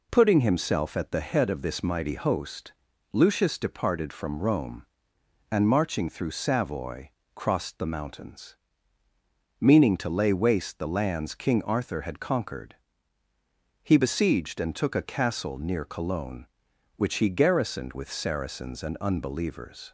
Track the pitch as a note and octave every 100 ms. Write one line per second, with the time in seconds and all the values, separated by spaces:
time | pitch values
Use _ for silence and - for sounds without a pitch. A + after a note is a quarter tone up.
0 | _ - G#3+ E3+ A#2 F2+ - E2+ D2+ F2+
1 | D#2+ D#2+ - D#3 A2 D#2+ D#2+ - F2 E2+
2 | D2 C2+ D#3 F#2 C#2+ - - _ _ _
3 | _ G#2 F3+ - F3+ - G#2 - A2 E2
4 | D2+ - D#2 D2 G2+ G2 B1+ A#1+ - _
5 | _ _ _ _ _ G#2+ G#2 C3+ D#3 -
6 | E2+ - E2 - - B2+ D#2+ C#2+ B1+ B1
7 | C#2 _ _ - - F#2 - _ D#2+ D#2+
8 | D2 - - - - _ _ _ _ _
9 | _ _ _ _ _ _ A#2 D#3 B2+ F#2
10 | F2 F2 G#2+ F#2 A#2 G#2 - - D#2 F#2
11 | G#2 E2 D#2 - - A#2 - A2+ A#2+ E2
12 | E2+ D2 - C3 - C2+ A1 - _ _
13 | _ _ _ _ _ _ _ _ - D3
14 | C3 - G3+ G#2+ D2+ - E2 - C#3+ -
15 | - - A#2+ - D#2 C2+ D#2+ F2 D2 -
16 | E2+ F2+ C2 B1+ B1+ _ _ _ _ -
17 | G2+ - G#2+ F2+ D#3 F3 A2 - C2 C2+
18 | C#2 - - D2 C2+ - B1+ B1 D#2 E2
19 | G2+ F2+ C2+ C#2+ E2 C#2 A#1+ - -